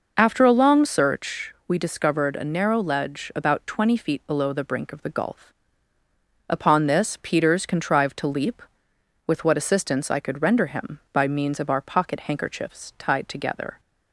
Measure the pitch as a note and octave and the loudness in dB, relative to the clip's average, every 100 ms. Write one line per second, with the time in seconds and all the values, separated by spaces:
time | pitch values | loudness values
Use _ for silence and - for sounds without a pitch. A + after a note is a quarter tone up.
0 | _ - A3 - B3+ A#3+ C4+ D4 D4 - | _ 2 2 6 6 8 6 4 4 2
1 | C#3+ - - - - _ - F3+ E3 - | 0 0 -8 -10 -12 _ -4 -2 -2 0
2 | D#3 D3 C#3+ C#3 D3+ E3 G#3 A3+ F3 C#3+ | 0 0 -2 -4 -4 -2 0 0 0 -2
3 | C#3+ C#3+ - - D3+ D3 - - A3 A#3+ | -4 -8 -8 -2 0 0 -2 0 2 2
4 | - C#3+ - D3 C#3 C#3 C#3 A#2+ A2+ D#3 | -2 -6 -2 -2 0 -2 -4 -6 -6 -10
5 | - - - - - _ _ _ _ _ | -6 -4 -6 -10 -20 _ _ _ _ _
6 | _ _ _ _ - - E3+ D3+ D3 D3+ | _ _ _ _ -6 0 4 4 4 2
7 | A3 - - E3+ D#3+ F3 - E3+ - D3+ | 0 -6 -2 2 2 2 0 -4 2 2
8 | C#3 - D3 C#3+ C#3+ - - _ _ _ | 2 -2 -4 -2 -4 -6 -20 _ _ _
9 | _ _ - E3 D#3+ D3 - G3 - C3+ | _ _ -4 0 2 0 2 -2 0 -4
10 | - C#3+ - C#3 D#3 A#3+ D#3+ C#3 - D3 | -2 -4 -4 -2 2 2 0 -4 -10 -16
11 | _ C#3+ C#3 C#3+ C#3+ C#3+ C#3+ C3+ - - | _ 0 0 0 -2 -4 -2 -2 0 -2
12 | F3+ - - D3+ - - - - - _ | -2 -6 -6 -4 -4 -6 -10 -10 -20 _
13 | - C3+ - D3 C3 - - - _ _ | -2 -2 -2 -6 -6 -6 -10 -12 _ _
14 | _ | _